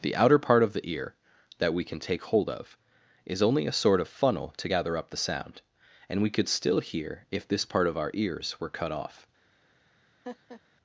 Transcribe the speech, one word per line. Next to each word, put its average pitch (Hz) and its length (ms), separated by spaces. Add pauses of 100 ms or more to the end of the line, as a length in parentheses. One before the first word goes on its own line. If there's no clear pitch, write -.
The - 140
outer 127 240
part 117 240
of 101 100
the 95 140
ear, 73 280 (440)
that 85 160
we 87 80
can - 160
take 87 240
hold - 260
of, - 280 (480)
is 92 160
only 139 260
a - 40
sort 98 300
of 80 60
funnel 85 500
to - 120
gather 85 300
up - 140
the - 60
sound, - 440 (460)
and 98 140
we 107 80
could 107 200
still - 300
hear - 520
if 98 160
this 101 180
part 92 220
of 80 100
our 76 160
ears 98 460
were 80 100
cut 80 220
off. - 360 (1600)